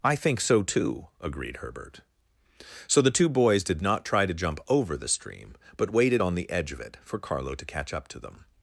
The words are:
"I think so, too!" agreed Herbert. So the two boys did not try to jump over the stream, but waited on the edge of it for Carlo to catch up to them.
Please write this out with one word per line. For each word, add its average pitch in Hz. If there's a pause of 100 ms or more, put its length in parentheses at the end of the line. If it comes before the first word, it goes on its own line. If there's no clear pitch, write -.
"I 143
think 143
so, 110
too!" - (120)
agreed 65
Herbert. - (880)
So -
the 131
two 170
boys 117
did 82
not 98
try 101
to 92
jump 82
over 113
the 58
stream, 50 (220)
but 104
waited 120
on 90
the 87
edge 80
of 62
it -
for -
Carlo 67
to -
catch -
up 80
to -
them. - (160)